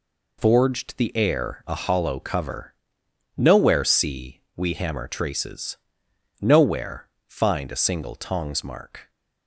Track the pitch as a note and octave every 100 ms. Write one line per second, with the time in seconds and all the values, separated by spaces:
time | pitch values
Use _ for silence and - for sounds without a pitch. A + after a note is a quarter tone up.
0 | _ _ _ _ A2 A#2+ C3 B2+ - -
1 | A#2+ A2+ G2+ C2+ A1+ - - D#2+ - F#2
2 | E2 C2+ - F#2 D2+ A#1 - _ _ _
3 | _ _ _ - B2+ G#3 C3+ D2+ C2+ -
4 | D2+ C2 B1+ - _ - F2+ D#2+ E2+ C#2
5 | A#1+ - E2 C2+ - - - - _ _
6 | _ _ _ _ G#2 D3+ B2+ C#2 A1+ -
7 | _ _ _ - G#2+ E2 C#2 - - F2
8 | B1+ - - F#2 D2+ D2 C#2 B1+ - -
9 | - _ _ _